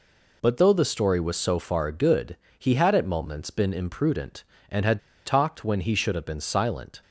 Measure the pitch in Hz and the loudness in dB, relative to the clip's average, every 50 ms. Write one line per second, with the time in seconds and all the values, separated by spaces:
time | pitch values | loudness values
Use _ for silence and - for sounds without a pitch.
0 | _ _ _ _ _ _ _ _ - 120 120 - 175 196 208 180 151 - - - | _ _ _ _ _ _ _ _ 0 0 4 6 6 6 6 4 2 0 0 0
1 | 107 98 92 90 82 85 82 - - - 90 85 - - 87 82 76 76 78 82 | 2 2 2 2 0 -2 -4 -2 -2 0 0 -2 -2 -2 -2 -2 -2 -4 -2 0
2 | 143 165 156 67 60 - - _ _ _ _ _ - 131 127 131 165 190 208 180 | 2 2 2 2 0 -6 -14 _ _ _ _ _ 0 0 2 4 2 2 2 2
3 | 80 92 85 80 76 73 76 76 76 - - - 104 95 92 87 92 87 - - | 0 0 -4 -4 -4 -6 -8 -10 -10 -8 -2 -2 -2 -2 -2 -4 -6 -6 -4 -2
4 | 143 160 139 - 69 - _ - - _ _ _ _ _ - 104 98 107 113 101 | -2 0 0 -2 -6 -8 _ -18 -20 _ _ _ _ _ -4 -2 0 0 0 0
5 | _ _ _ _ _ - - 139 147 156 - - - 107 104 98 85 113 107 - | _ _ _ _ _ 0 2 2 2 0 -4 -6 -4 -2 -2 0 0 0 -2 0
6 | - 110 92 85 78 - 78 76 - - - 101 107 120 90 67 58 - - - | 0 -2 -2 -2 -4 -6 -8 -8 -6 -2 0 0 0 0 -4 -6 -10 -14 -18 -20
7 | _ _ | _ _